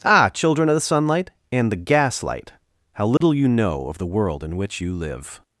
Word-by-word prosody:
Ah, -, -, +7 dB
children 160 Hz, -1 st, +1 dB
of 150 Hz, -, +4 dB
the 155 Hz, -, +1 dB
sunlight 155 Hz, +4 st, +1 dB, 0.2 s
and 120 Hz, -3 st, +1 dB
the -, -, -1 dB
gaslight, 135 Hz, +8 st, 0 dB, 0.4 s
how 105 Hz, -, -3 dB
little 150 Hz, +7 st, +3 dB
you 140 Hz, -1 st, +2 dB
know 105 Hz, -, 0 dB
of 80 Hz, +4 st, -10 dB
the 90 Hz, -, -5 dB
world 90 Hz, -6 st, -2 dB
in 80 Hz, +3 st, -8 dB
which 100 Hz, 0 st, -5 dB
you 90 Hz, +1 st, -5 dB
live! 80 Hz, -4 st, -10 dB
110 Hz, 205 wpm, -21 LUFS, 90-150 Hz, 0.4 s, Ah